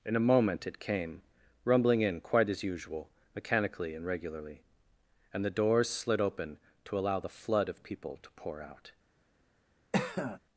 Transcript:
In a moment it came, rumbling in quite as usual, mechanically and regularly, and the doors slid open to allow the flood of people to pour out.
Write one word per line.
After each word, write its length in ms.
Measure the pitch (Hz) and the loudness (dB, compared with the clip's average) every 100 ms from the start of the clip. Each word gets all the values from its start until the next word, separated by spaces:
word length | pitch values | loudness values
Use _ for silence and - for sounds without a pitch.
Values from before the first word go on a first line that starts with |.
In 120 | 107 | 0
a 120 | 113 117 | 2 6
moment 380 | 127 107 87 | 6 6 0
it 140 | - - | -8 -8
came, 420 | - 101 82 78 _ _ _ _ | -4 -2 -2 -10 _ _ _ _
rumbling 380 | 120 127 120 117 | 2 4 6 4
in 200 | 107 85 | 2 0
quite 280 | - 117 104 | 2 2 4
as 140 | 95 | 0
usual, 480 | 98 87 - 78 76 _ _ | -4 -6 -6 -8 -10 _ _
mechanically 580 | - - 113 104 - 85 | -14 -2 0 0 -4 -6
and 100 | 80 | -6
regularly, 600 | 87 90 82 78 76 76 _ _ _ _ _ _ _ | -4 -4 -6 -8 -12 -16 _ _ _ _ _ _ _
and 140 | 104 | -4
the 60 | 101 | -2
doors 380 | 95 107 117 117 | 2 4 4 2
slid 300 | - - 107 | -2 0 2
open 380 | 101 - 80 73 _ _ | 2 -2 -8 -10 _ _
to 120 | - 101 | -6 -2
allow 220 | 98 95 | 0 -2
the 100 | 87 | -6
flood 400 | - - 107 92 | -10 0 2 2
of 140 | 85 | -4
people 340 | - 101 76 69 | -10 -10 -8 -12
to 80 | - | -18
pour 320 | - 85 76 | -12 -10 -10
out. 300 | 73 67 - _ _ _ _ _ _ _ _ _ _ - - - 135 104 _ | -12 -16 -20 _ _ _ _ _ _ _ _ _ _ -2 -2 -6 -6 -8 _